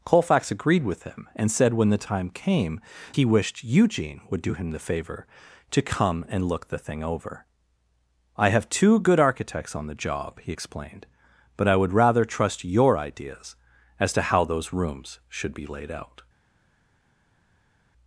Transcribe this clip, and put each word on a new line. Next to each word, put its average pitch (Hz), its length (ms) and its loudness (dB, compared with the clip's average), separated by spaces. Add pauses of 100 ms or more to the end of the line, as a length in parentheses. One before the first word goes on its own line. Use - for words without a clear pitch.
Colfax - 460 2
agreed 156 340 0
with 92 200 -4
him, - 320 -16
and 107 160 0
said 120 220 2
when 110 160 4
the 104 80 4
time 95 320 -4
came 98 520 -2 (300)
he 143 120 2
wished 110 400 2
Eugene 113 680 2
would 90 120 -4
do 87 120 -2
him 85 160 -6
the 78 80 -6
favor 80 480 -6 (460)
to 139 100 2
come 85 460 -2
and 92 200 -2
look 82 200 -6
the - 100 -6
thing 78 240 -10
over. 80 440 -8 (920)
"I 104 140 4
have 110 200 2
two 214 300 4
good 180 180 4
architects - 560 0
on 76 140 -8
the 76 80 -10
job," 69 440 -8
he - 120 -10
explained, - 560 -12 (500)
"but 101 120 2
I 95 100 4
would 95 160 2
rather 117 320 4
trust - 400 -4
your 107 320 4
ideas 71 580 -12 (420)
as 95 160 0
to - 80 0
how 87 220 2
those 80 300 -4
rooms 76 460 -6 (100)
should - 240 -10
be 73 120 -12
laid 73 260 -12
out." - 320 -14 (1800)